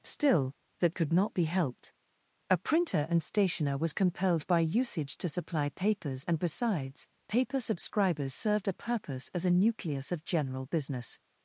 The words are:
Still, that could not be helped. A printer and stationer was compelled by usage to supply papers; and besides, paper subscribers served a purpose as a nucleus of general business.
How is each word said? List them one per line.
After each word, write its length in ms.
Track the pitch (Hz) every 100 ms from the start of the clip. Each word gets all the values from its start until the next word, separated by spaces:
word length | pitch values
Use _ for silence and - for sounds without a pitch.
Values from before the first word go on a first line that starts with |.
Still, 500 | - - 294 175 131 - _ _
that 180 | 170
could 160 | - 147
not 220 | 170 208
be 120 | -
helped. 480 | 160 180 143 - - _ _ _ _ _ _
A 80 | 180
printer 500 | - 330 339 165 147
and 120 | 170
stationer 560 | - - 190 - 143 139
was 160 | 156
compelled 540 | - 190 - 190 170 -
by 140 | 170
usage 560 | 160 202 254 - 143 -
to 100 | 160
supply 400 | - 165 165 143
papers; 560 | - 202 214 147 131 -
and 120 | 160
besides, 680 | 175 - 233 175 135 - - _ -
paper 320 | 226 254 269
subscribers 760 | - 185 - 214 196 156 135
served 340 | - 220 208 196
a 60 |
purpose 560 | - - 240 - 131 -
as 120 | 175
a 60 | 180
nucleus 600 | 175 214 220 165 139 -
of 120 | 165
general 440 | - 170 135 131 131
business. 540 | 165 143 127 - - _ _